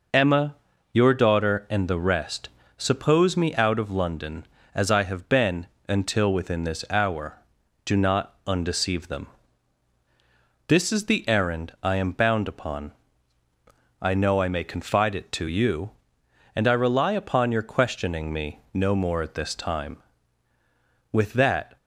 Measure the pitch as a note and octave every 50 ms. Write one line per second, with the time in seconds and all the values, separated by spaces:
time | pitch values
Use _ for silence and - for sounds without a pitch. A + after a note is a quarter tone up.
0 | _ _ - C3+ C#3 C#3+ C#3+ C#3+ D3 D3 D3 _ _ _ _ _ _ _ - A2+
1 | A#2+ C3 B2+ B2 B2 G#2+ G#2+ G#2 G2+ G#2 G2+ G2+ - _ G#2+ G#2 F#2+ F2 F#2 E2+
2 | E2+ F#2+ F#2 D#2+ - - - - - - _ _ _ _ _ _ - - B2+ -
3 | - D3 D3+ E3 F3+ F#3 F3+ F3+ E3+ D#3 - - A2+ A2 A2 A2+ G#2+ G2 F#2+ F#2+
4 | F2+ F2 D#2+ D#2 D#2+ D#2 D#2 D#2+ E2 _ _ _ _ _ _ - G2+ F#2+ G#2+ G2+
5 | G2 F#2 G2 F#2 - _ B2+ C3 A#2+ G2 F2+ F2 F2+ _ _ _ _ - G2+ G2+
6 | F#2+ - - A2+ G#2 G2+ F#2+ F2+ F2 - F2+ E2+ E2+ E2 D#2+ - - - F#2+ G#2
7 | G#2 G2 E2+ D2+ D2 D2 - - _ _ _ _ _ _ _ _ _ - G#2 G2+
8 | G2 F#2+ F#2+ G2+ - - _ _ _ - F#2+ F2+ E2+ F2 F2 - - G2 F2+ E2
9 | - - C#2+ C#2+ - - - _ _ _ _ _ _ _ _ _ _ _ _ _
10 | _ _ _ _ _ _ _ _ _ _ _ _ _ - D3 F3+ F3 - A3 G#3+
11 | G#3 - A3 - - - A2 G#2 F#2 F2 E2+ D#2+ D#2+ E2 - _ - F#2+ F#2+ F#2+
12 | F#2+ F#2 F2+ - A2+ A2+ A2+ G#2+ G2+ E2+ D#2 - - D#2+ D2 C#2+ D2 D2 - _
13 | _ _ _ _ _ _ _ _ _ _ _ _ _ - _ _ _ _ _ _
14 | - F#2+ F#2+ G2 G2+ G2 G2 G2 F#2 F2+ F2+ F2 E2 - - F2+ - - - G2+
15 | G#2+ G#2+ G2+ F2 - _ - - E2+ D#2 E2 G2 A#2+ A#2 E2 D2+ F#2+ A2 _ _
16 | _ _ _ _ _ _ _ _ _ _ _ - A2 A#2+ B2 A#2+ B2 B2 B2 C3
17 | D3 F#3 G#3+ G3 F#3+ - - B2+ B2 A#2+ A#2 A2 G#2+ - - - B2+ A#2 - -
18 | - F2+ E2 D#2+ D#2 D#2 D#2 D#2 D2+ D2 - - _ _ - F#2+ F#2+ G2 G2+ G2
19 | F#2 F2 E2+ E2 D#2+ D2+ _ - D#2 - - - - F#2 E2 D2+ C#2+ D2 D2+ -
20 | _ _ _ _ _ _ _ _ _ _ _ _ _ _ _ _ _ _ _ _
21 | _ _ - A2 G#2+ G2+ - A#2+ C3+ C3 F#2+ D#2 - - - _ _